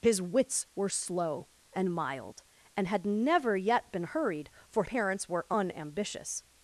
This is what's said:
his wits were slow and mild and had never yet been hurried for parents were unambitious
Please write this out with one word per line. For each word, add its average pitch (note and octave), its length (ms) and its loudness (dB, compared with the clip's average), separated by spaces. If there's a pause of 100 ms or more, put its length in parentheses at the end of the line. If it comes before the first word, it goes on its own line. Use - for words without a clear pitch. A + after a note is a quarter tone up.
his A3 200 4
wits F#3 440 2 (100)
were G3 140 0
slow E3+ 580 -2 (260)
and F#3+ 200 0
mild C3+ 480 -4 (340)
and G3 120 0
had G3 180 0
never A#3 500 2
yet G3 360 0
been F3 140 -4
hurried F3+ 440 -2 (220)
for G#3+ 120 2
parents G3 460 -2
were E3+ 220 0
unambitious F#3 920 -4 (200)